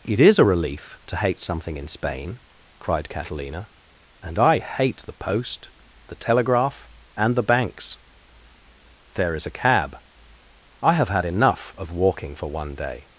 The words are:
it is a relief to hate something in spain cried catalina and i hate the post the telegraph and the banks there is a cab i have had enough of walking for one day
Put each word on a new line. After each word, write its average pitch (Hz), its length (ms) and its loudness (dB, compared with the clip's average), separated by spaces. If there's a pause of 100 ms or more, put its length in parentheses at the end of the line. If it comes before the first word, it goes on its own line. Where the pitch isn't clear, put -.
it 107 160 0
is 202 200 8
a 143 60 8
relief 85 540 0 (100)
to 92 100 -6
hate 95 240 -2
something 82 340 -4
in 73 100 -10
spain 76 540 -6 (400)
cried 78 300 -2
catalina 78 580 -8 (540)
and 85 180 -4
i 147 180 4
hate - 480 -4
the - 60 -12
post - 580 -6 (380)
the - 80 -14
telegraph 123 720 0 (300)
and 113 180 2
the 120 80 2
banks 120 540 0 (1200)
there 87 200 0
is 78 100 -4
a - 120 -10
cab 98 400 2 (840)
i 156 120 4
have 147 160 2
had 92 160 0
enough 101 500 0
of 82 160 -10
walking 87 420 0
for 73 160 -8
one 73 260 -6
day 69 320 -8 (100)